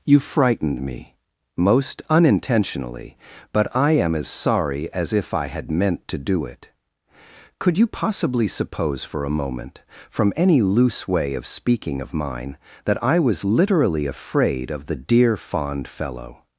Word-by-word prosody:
"You 145 0 +7
frightened 120 - +1
me." 65 -2 -9 0.4
"Most 110 +10 +2
unintentionally, 110 - +2 0.4
but 105 -1 +1
I 140 +4 +4
am 85 - +2
as 75 - -3
sorry 75 +3 -1
as 90 +2 -3
if 105 -3 -1
I - - -1
had - - -8
meant 90 +3 -1
to - - -4
do 80 +4 -1
it. - - -16 0.9
Could 180 -3 +2
you 225 - +6
possibly 130 - -1
suppose 75 -7 -3
for 70 - -6
a 70 - -3
moment, 70 -5 -5 0.3
from 100 - +1
any 165 - +5
loose 110 +5 +2
way 80 -7 0
of - - -7
speaking 110 - -2
of 65 - -11
mine, 70 -3 -5 0.3
that - - 0
I 145 +8 +4
was 115 - +1
literally 110 - +2
afraid 65 -1 -1
of 75 -2 -7
the 80 - -4
dear 115 - +3
fond 70 -6 -5
fellow? - - -9
90 Hz, 155 wpm, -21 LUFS, -, 0.9 s, You